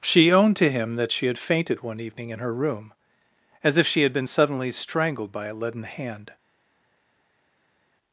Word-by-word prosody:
She 170 -1 +6
owned 200 +3 +6
to 170 -6 +4
him 115 -2 -4
that 120 -1 -2
she 130 - 0
had 125 -1 -2
fainted 165 -2 -2
one 115 -2 -9
evening 115 +1 -11
in 110 -1 -10
her 120 -1 -5
room, 115 -5 -5 0.7
as 150 0 +3
if 170 -3 +5
she 160 - +3
had 140 -3 +3
been 135 -2 -2
suddenly 135 -3 +1
strangled 140 -9 -2
by 105 +1 -8
a 105 - -9
leaden 115 0 -7
hand. 115 -5 -11
125 Hz, 175 wpm, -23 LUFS, 115-155 Hz, 0.7 s, She